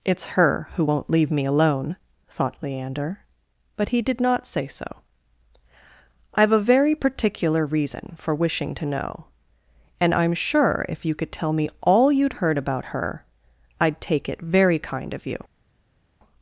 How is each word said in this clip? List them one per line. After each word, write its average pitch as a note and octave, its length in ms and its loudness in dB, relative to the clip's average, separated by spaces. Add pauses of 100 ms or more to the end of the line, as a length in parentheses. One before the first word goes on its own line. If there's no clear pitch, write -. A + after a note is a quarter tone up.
"It's F3+ 220 -2
her D#3 500 2
who E3 100 2
won't D3 280 0
leave D#3 200 4
me D3 140 0
alone!" C#3+ 520 2 (320)
thought - 340 -4
Leander; C#3 580 -6 (560)
but G#3 120 -2
he A#3+ 120 0
did B3+ 200 -2
not B3 260 0
say C#3 200 -4
so. - 360 -12 (1300)
"I've G#3+ 180 4
a A3 80 4
very C4 340 4
particular F3 720 0
reason D3 520 -4
for - 160 -2
wishing D#3 420 -2
to D#3 100 -6
know; C#3 400 -6 (760)
and E3+ 140 2
I'm E3+ 200 2
sure - 540 0
if - 160 -8
you D#3 100 -2
could - 180 -6
tell D#3 200 -4
me D#3 160 0 (140)
all A#3+ 300 4
you'd C#4 220 0
heard D#3+ 240 0
about C3+ 280 -4
her, - 380 -6 (560)
I'd D#3+ 200 2
take - 280 -2
it - 120 -8
very F3 380 2
kind C3+ 360 -8
of C3 120 -12
you." B2 120 -6 (1040)